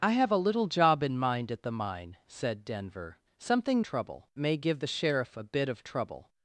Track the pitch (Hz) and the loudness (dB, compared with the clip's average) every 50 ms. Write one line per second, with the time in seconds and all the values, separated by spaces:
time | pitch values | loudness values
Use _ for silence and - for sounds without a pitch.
0 | 180 214 226 247 262 208 214 190 180 208 220 233 226 175 - 175 170 160 156 143 | 2 2 4 4 4 4 4 2 2 2 2 2 0 0 4 6 6 6 6 4
1 | 147 135 131 127 131 127 123 120 120 113 120 - - 120 113 113 104 101 92 87 | 2 -2 0 0 2 2 0 0 -2 -4 -6 -6 -4 -6 -4 -2 -4 -4 -4 -8
2 | 87 87 95 _ _ _ - - - 120 110 104 104 - 113 101 98 95 - 95 | -10 -12 -16 _ _ _ -10 -4 -4 -4 -4 -4 -6 -8 -6 -6 -6 -8 -8 -10
3 | 85 80 80 _ _ _ _ _ - - 240 247 - - 262 240 214 - - 123 | -10 -10 -14 _ _ _ _ _ 0 2 2 2 2 2 0 0 0 0 -2 -4
4 | 104 - 71 67 - _ _ 143 147 151 160 147 143 165 160 135 151 143 - - | -4 -4 -10 -16 -16 _ _ -2 0 0 0 0 0 -2 0 0 -2 -4 -4 0
5 | 175 156 143 135 120 - - 113 107 104 - 143 139 135 120 - _ - - 135 | 0 2 2 0 -2 -4 -8 -14 -12 -4 -2 0 0 0 -2 -6 _ -6 -4 -4
6 | 110 87 80 65 - _ _ _ | -4 -4 -8 -16 -16 _ _ _